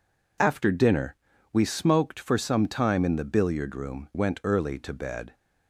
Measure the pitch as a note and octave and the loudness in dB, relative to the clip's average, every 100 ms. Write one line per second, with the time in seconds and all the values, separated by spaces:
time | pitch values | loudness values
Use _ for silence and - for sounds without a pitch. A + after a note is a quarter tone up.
0 | _ _ _ _ D3+ - G#2+ F2+ A#2+ E2+ | _ _ _ _ 0 2 0 4 4 4
1 | C2 - _ _ _ A2 G#2 - E3 D#3+ | -2 -12 _ _ _ 0 0 0 2 2
2 | D3+ - - A#2+ - A#2+ G2+ - A#2 G2 | 2 -8 -2 -2 0 0 0 0 0 2
3 | F2+ D#2+ C#2+ G#2+ F2+ D#2 C#2+ C2 C#2 C2 | 2 0 0 0 2 0 -6 -8 -10 -10
4 | D2 D#2+ G2+ E2 G2 G2+ D2 C2+ - C2+ | -10 -4 -2 -2 -2 -2 -2 -8 -10 -10
5 | C#2 A#1+ A#1+ _ _ _ | -8 -8 -12 _ _ _